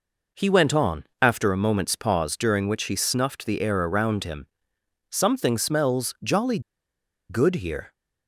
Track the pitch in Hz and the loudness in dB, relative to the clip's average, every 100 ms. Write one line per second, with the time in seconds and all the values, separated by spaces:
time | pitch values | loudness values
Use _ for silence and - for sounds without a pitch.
0 | _ _ _ - 196 190 147 151 113 78 | _ _ _ -4 2 4 4 4 2 -2
1 | - _ 127 - 107 95 107 101 82 - | -10 _ 2 4 0 2 2 0 -2 -2
2 | 117 90 76 - 117 104 98 110 - 98 | 0 0 0 -2 0 0 0 -4 -4 -4
3 | - 120 135 - - 104 107 98 85 98 | -2 -2 -4 -6 -6 -2 0 0 0 0
4 | 110 104 92 76 - _ _ _ _ _ | 0 -2 -4 -10 -12 _ _ _ _ _
5 | _ - 185 262 131 117 - 151 139 127 | _ -2 0 2 0 0 0 0 0 0
6 | 120 - 113 180 254 208 - _ _ _ | -4 -8 -2 -2 0 -4 -6 _ _ _
7 | _ _ _ 92 160 180 87 71 - _ | _ _ _ 2 2 2 -6 -8 -10 _
8 | _ _ | _ _